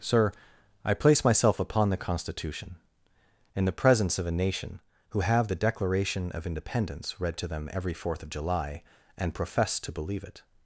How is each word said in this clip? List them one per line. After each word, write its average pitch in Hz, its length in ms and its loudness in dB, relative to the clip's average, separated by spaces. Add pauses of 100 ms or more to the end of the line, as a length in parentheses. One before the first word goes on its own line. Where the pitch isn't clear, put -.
Sir, 113 300 4 (520)
I 104 120 2
place 147 280 6
myself 113 360 4
upon 101 320 2
the 92 120 -2
Constitution, 82 760 -6 (760)
in 95 100 2
the 92 140 0
presence 110 380 4
of 87 80 -4
a 85 60 -2
nation 90 480 -2 (300)
who 107 100 -2
have 113 280 2
the 95 160 -2
Declaration 95 680 0
of 80 160 -6
Independence 82 760 -4
read 85 160 -2
to - 100 -6
them 76 240 -6
every 90 220 -4
Fourth 80 300 -4
of 78 80 -12
July, 76 500 -4 (340)
and 90 200 -4
profess - 440 -2
to - 120 -8
believe 90 320 -6
it. - 180 -16 (240)